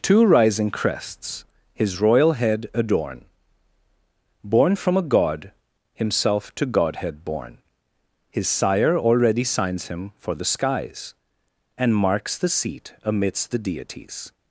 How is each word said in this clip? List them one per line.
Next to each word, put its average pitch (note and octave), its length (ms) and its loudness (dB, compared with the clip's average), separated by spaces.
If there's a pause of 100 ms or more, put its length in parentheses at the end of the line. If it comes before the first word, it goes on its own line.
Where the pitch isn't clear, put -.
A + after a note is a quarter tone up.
Two A3 240 6
rising A2 460 4
crests, - 720 -8 (300)
his F#2+ 260 -4
royal B2+ 320 4
head A2+ 400 -2
adorn; D#2+ 520 -2 (1160)
Born A#2+ 320 4
from F#3 220 0
a F#3+ 60 0
god, F2+ 480 0 (420)
himself G#2+ 640 -2
to D3 100 -2
godhead E2+ 580 -2
born: C2 360 -8 (720)
His G#2 180 -2
sire A#2 480 2
already A#2 460 4
signs F#2 460 -4
him F2+ 300 -8
for - 140 -6
the E2 120 -6
skies, - 680 -4 (640)
And A#2+ 180 2
marks G2+ 420 0
the F3+ 120 -2
seat - 440 -6 (100)
amidst G2+ 480 -2
the A#2+ 80 -2
deities. - 720 -10 (180)